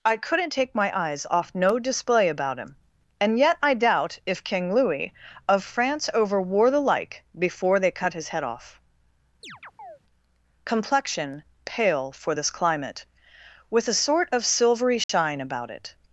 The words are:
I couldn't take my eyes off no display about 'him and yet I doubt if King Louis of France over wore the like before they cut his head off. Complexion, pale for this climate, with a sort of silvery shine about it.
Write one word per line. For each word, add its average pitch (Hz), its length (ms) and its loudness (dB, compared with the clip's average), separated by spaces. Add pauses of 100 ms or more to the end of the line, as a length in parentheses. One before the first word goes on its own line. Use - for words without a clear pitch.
I 220 140 2
couldn't 330 320 -2
take 262 240 -2
my 202 240 0
eyes 156 320 -4
off 170 240 0
no 190 240 2
display 233 500 2
about 143 300 -2
'him 123 180 -14 (440)
and 220 180 2
yet 302 240 4
I 285 140 2
doubt 202 500 2
if 185 180 -4
King 180 300 -2
Louis 196 400 0 (340)
of 196 160 4
France 269 520 -4
over 202 260 0
wore 202 300 4
the 285 80 2
like 175 440 -2 (140)
before 185 420 0
they 185 120 2
cut 180 220 -4
his 165 160 -10
head 160 140 -4
off. 120 380 -10 (1800)
Complexion, 208 760 -2 (220)
pale 147 460 0
for - 220 -4
this 147 180 -2
climate, 151 560 -4 (640)
with 226 200 2
a - 40 0
sort 330 380 0
of 240 140 0
silvery 240 540 2
shine 151 420 0
about 123 280 -6
it. - 260 -14 (160)